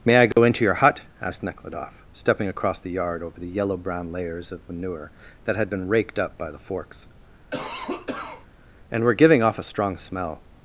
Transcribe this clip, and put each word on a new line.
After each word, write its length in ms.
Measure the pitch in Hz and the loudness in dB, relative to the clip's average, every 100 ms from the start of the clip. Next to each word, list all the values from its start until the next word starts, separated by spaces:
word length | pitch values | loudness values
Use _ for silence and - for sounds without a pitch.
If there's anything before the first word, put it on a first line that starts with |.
"May 140 | 117 123 | 6 6
I 80 | |
go 180 | 117 117 | 6 6
into 200 | 117 120 | 4 4
your 100 | 107 | 0
hut?" 300 | 90 139 - - - | 4 4 2 -14 -10
asked 220 | 92 - | -8 -6
Nekhludoff, 600 | 92 - - 80 - - - | -8 -10 -12 -12 -12 -16 -20
stepping 360 | - - 107 101 | -2 0 0 -2
across 320 | - 101 92 | -2 -4 -2
the 100 | 92 | -6
yard 320 | 90 87 85 | -4 -4 -4
over 180 | 82 80 | -8 -10
the 120 | 87 | -8
yellow 260 | 95 101 92 | -2 -2 -2
brown 340 | 90 87 85 | -4 -6 -6
layers 400 | 87 87 85 85 | -6 -6 -8 -10
of 160 | 90 - | -14 -12
manure 440 | 87 92 82 76 - - - | -8 -8 -8 -12 -18 -20 -10
that 100 | - | -4
had 140 | 101 101 | -2 -2
been 180 | 95 92 | -4 0
raked 300 | 113 104 - | 0 0 -4
up 220 | 90 - | -6 -6
by 100 | 82 | -10
the 80 | 76 | -10
forks, 500 | - 92 - - - - - - - - - - - 359 - 254 - - - - - - - | -8 -8 -8 -18 -20 -20 -20 -20 -12 -10 -10 -10 -8 -8 -8 -10 -10 -16 -20 -20 -20 -20 -6
and 140 | 113 | 0
were 80 | 120 | 2
giving 300 | 104 160 143 | 6 8 8
off 160 | 113 104 | 6 0
a 100 | - | -6
strong 300 | - 101 90 | -2 -2 -2
smell. 420 | - 92 85 78 - - | -8 -6 -6 -8 -16 -20